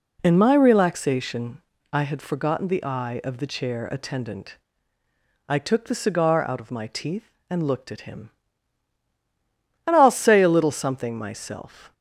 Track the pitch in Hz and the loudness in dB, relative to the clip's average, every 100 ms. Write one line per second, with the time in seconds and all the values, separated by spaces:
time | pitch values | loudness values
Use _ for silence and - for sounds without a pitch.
0 | _ _ 175 175 226 285 262 214 180 - | _ _ 2 4 6 6 6 6 4 0
1 | - 131 - 120 120 123 _ _ _ 143 | -2 -2 -4 -8 -8 -12 _ _ _ -4
2 | 143 151 - 139 151 160 185 185 135 131 | -4 -6 -8 -4 -4 -4 -4 -4 -4 -8
3 | 123 120 - 123 143 - 127 117 117 135 | -6 -6 -8 -8 -8 -6 -6 -6 -8 -10
4 | - 135 113 98 - - _ _ _ _ | -8 -8 -8 -10 -14 -20 _ _ _ _
5 | _ _ _ _ - 147 - 226 - 240 | _ _ _ _ -6 -6 -2 -4 -2 -4
6 | 220 175 160 160 - 127 110 120 110 - | -2 0 2 2 -2 -8 -8 -10 -10 -10
7 | 147 196 _ _ _ 175 151 127 - 110 | -8 -8 _ _ _ -4 -2 -4 -6 -16
8 | - 107 107 _ _ _ _ _ _ _ | -14 -18 -20 _ _ _ _ _ _ _
9 | _ _ _ _ _ _ _ _ - 330 | _ _ _ _ _ _ _ _ 0 6
10 | 269 254 - 208 185 165 156 - 139 123 | 6 6 6 6 6 4 2 -2 -6 -4
11 | 120 113 104 110 - 104 - - - _ | -6 -6 -10 -12 -12 -14 -14 -20 -20 _